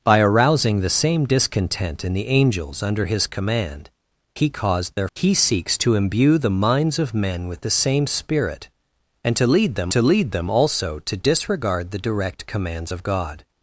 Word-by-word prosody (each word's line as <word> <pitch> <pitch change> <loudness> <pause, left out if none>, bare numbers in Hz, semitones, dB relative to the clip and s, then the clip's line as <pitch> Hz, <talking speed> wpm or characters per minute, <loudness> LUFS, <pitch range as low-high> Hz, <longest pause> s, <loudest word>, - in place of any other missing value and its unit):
By 110 -1 +6
arousing 115 +1 +3
the 95 - -2
same 155 - +2
discontent 95 - -1
in 90 -1 -4
the 100 +3 -4
angels 120 - +1
under 105 0 -2
his 105 -2 0
command, 100 -8 -5 0.4
he 150 - 0
caused 95 -7 -3
their 95 -2 -3
he 190 +2 +1
seeks 90 - +3
to 120 -2 +2
imbue 115 - +3
the 120 -8 -1
minds 125 +11 +1
of 150 -8 -3
men 95 -4 -3
with 85 -1 -10
the 110 - -5
same 140 +6 +3
spirit, 145 +1 -2 0.6
and 120 0 0
to 125 - +3
lead 190 - +2
them 90 +1 -2
to 120 - +3
lead 185 - +2
them 85 +2 -4
also 115 - +1
to 105 - -5
disregard 105 - 0
the 100 - -7
direct 100 -3 -5
commands 85 -4 -6
of 90 -1 -9
God. 90 -6 -5
105 Hz, 180 wpm, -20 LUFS, 90-135 Hz, 0.6 s, By